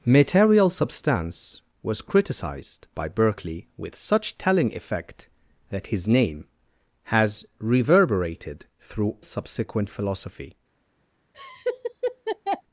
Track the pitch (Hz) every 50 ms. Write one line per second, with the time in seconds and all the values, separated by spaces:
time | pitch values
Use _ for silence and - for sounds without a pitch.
0 | _ 117 123 143 143 - - 185 214 220 214 208 196 180 - - 151 143 - -
1 | - 156 131 90 80 85 - - - - - - _ _ _ _ - 104 107 -
2 | - - - 196 202 - 143 - - 78 71 69 - - - - - _ _ -
3 | 80 80 - 110 110 110 101 - - 85 82 85 - _ _ - 87 85 - -
4 | - - 208 220 - - - - - 190 190 185 139 110 - - - - - 85
5 | 80 - - - - _ _ _ _ _ _ _ _ _ 101 95 - - 110 95
6 | 90 104 117 131 120 85 76 76 - _ _ _ _ _ _ _ _ _ _ _
7 | _ - - 110 110 107 107 - - _ _ _ 110 113 123 127 117 123 170 196
8 | 190 139 107 92 90 85 85 - - - 73 - - _ _ _ - - - 110
9 | 104 101 - _ - - - - - - - - 110 - - 113 101 - - -
10 | 104 98 95 - - 95 - - 69 67 _ _ _ _ _ _ _ _ _ _
11 | _ _ _ _ _ _ _ - 1077 1077 1047 1017 988 494 494 494 - 453 - _
12 | - 494 494 _ _ 440 440 _ _ 392 392 - _ _